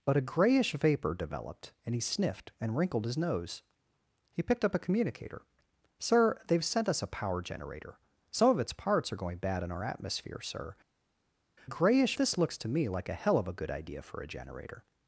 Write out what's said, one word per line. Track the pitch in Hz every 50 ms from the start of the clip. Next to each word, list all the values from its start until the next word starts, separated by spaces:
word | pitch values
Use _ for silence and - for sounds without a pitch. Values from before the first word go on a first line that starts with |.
| _
But | - 139
a | 143
grayish | 131 127 - 151 185 233 269 269 240 - -
vapor | 143 - 156 147 - - 80 85
developed | 92 82 76 71 64 55 62 - _ - - _ _ _
and | 117 120
he | 120
sniffed | - - - - 196 - 95 - - - _ _
and | 113 110 110
wrinkled | 135 180 180 - 117 107
his | 117 123
nose. | 151 170 175 127 87 87 85 - - _ _ _ _ _ _ _ _ _ _ _ _ _ _ _
He | - -
picked | - 240 - -
up | 196 -
a | 175
communicator. | - - 180 226 233 143 - - - - - - _ _ _ _ _ _ _ _ _ _ _ _
"Sir, | - - 233 233 226 220 - - -
they've | - 165 170 160
sent | - - 233 220 -
us | 170 - 104
a |
power | 98 - - 107 98 90 90 87
generator. | - - - 73 71 69 78 - 90 - _ _ _ _ _ _ _
Some | - - 220 262
of | 247 151
its | 117 - -
parts | - - 196 208 175 - -
are | 113
going | - 95 87 90
bad | 87 98 95 95 92
in | 90 87
our | 87 87 104
atmosphere, | 123 - - - 95 - - - - - -
sir, | - - - - - 85 - _ _ _ _ _ _ _ _ _ _ _ _ _ _ _ _ _ -
grayish | - - - 160 196 247 269 269 - -
this | - 277 - - 180
looks | 170 - - -
to | - 113
me | 123 165 151 104
like | 92 90 - -
a | 87
hell | - - 208 196
of | 127 92 92
a | 87
good | - 80 73
idea | 69 71 82 - 71 71
for | 71 - - -
a | 73 73
generator! | 73 67 62 67 64 64 - - - - _ _ _ _ _